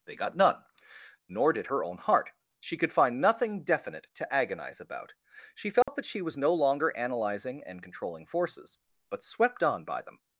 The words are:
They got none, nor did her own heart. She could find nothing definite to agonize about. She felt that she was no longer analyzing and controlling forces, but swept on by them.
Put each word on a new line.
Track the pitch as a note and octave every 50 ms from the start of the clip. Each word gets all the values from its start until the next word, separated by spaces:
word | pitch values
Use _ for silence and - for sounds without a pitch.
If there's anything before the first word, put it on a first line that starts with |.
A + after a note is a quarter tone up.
| _
They | - -
got | - G2 - -
none, | E3+ G3 E3+ - - _ _ _ - _ - - - - - - _ _
nor | _ F2+ G#2 C3 D#3 -
did | A2 F2+
her | - C3+ B2+ D2+
own | E2+ F#2
heart. | - - - G#3 C#3+ - - _ _ _ _ _ _
She | - - E3+
could | D#3+ E3 D#3 -
find | E3 C#3+ B2+ A#2+ B2+
nothing | D#3+ G3+ A3+ A#3 B3 A3 G#3 G3 C#3+
definite | - E3 C#3+ - - - D#3 - _ _
to | - D#3 - C3
agonize | C#3 B2+ F#2+ F#2+ E2 C#2+ C2 - -
about. | E2+ _ C#2 - - - - _ _ _ - - - - _
She | - -
felt | G#3 - A#3+ B3+ C4+ C#4
that | - A3
she | - - G#3
was | F3+ D#3+ -
no | C#3 C3+ D#3 F3
longer | E3 D3 C3+ C#3 D3 D#3+ D#3+ -
analyzing | - B2 B2 B2+ A#2+ A2 G#2 G#2 G2+ - B2+ C3 D3 -
and | - F#2 F2+
controlling | F2+ F#2 F2+ - G#2 F2+ E2+ D#2+ E2
forces, | - - E3+ F3 E3+ - - - - - _ _ _ _ _ _ _
but | - - -
swept | - - - A3+ A#3+ - - F3
on | D3+ A2+ F2 D#2
by | - C#2+ A#1+
them. | - - - _ _ _ _